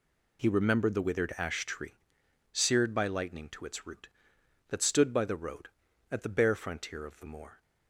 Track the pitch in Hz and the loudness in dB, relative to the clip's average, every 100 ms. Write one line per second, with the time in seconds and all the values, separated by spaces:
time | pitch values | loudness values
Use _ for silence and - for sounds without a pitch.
0 | _ _ _ _ 113 101 104 110 110 101 | _ _ _ _ 2 4 4 4 2 2
1 | 92 92 85 - 82 - - - 76 _ | 0 0 -2 -2 -4 -4 -6 -10 -12 _
2 | _ _ _ _ _ - - 123 117 107 | _ _ _ _ _ -2 4 4 4 2
3 | 101 95 92 85 76 - 78 - - - | 0 0 -4 -8 -12 -12 -12 -10 -12 -16
4 | - _ _ _ _ _ _ 107 - - | -18 _ _ _ _ _ _ 0 2 4
5 | 139 120 107 90 80 69 - _ _ _ | 4 4 0 -2 -6 -8 -16 _ _ _
6 | _ 135 113 101 113 107 - 80 - 76 | _ -6 -2 4 4 4 -4 -8 -8 -10
7 | 76 - 80 78 76 - _ _ | -10 -12 -14 -14 -16 -20 _ _